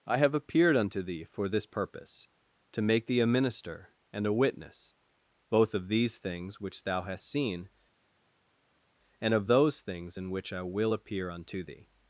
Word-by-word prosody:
I - - +2
have 145 0 +5
appeared 155 +2 +5
unto 100 -5 +1
thee 85 -3 -7
for 100 -2 -4
this 105 +2 -1
purpose, - - -7 0.4
to - - -3
make 110 +1 +3
thee 125 0 +2
a 115 - +5
minister 125 -1 0 0.2
and 105 0 -3
a 105 - +2
witness, 130 +5 -1 0.6
both 110 0 +5
of 95 -2 -3
these 115 +1 +2
things 95 +2 -8
which 95 -3 -9
thou 90 -2 -1
hast 95 0 -9
seen, 100 -11 -2 1.5
and 110 0 +2
of 105 -1 +1
those 140 +5 +5
things 90 -1 -9
in 95 0 -7
which 95 +2 -5
I 90 -1 -5
will 105 +5 0
appear 100 -4 -3
unto 85 +2 -8
thee." 75 - -18
105 Hz, 175 wpm, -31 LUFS, 95-115 Hz, 1.5 s, have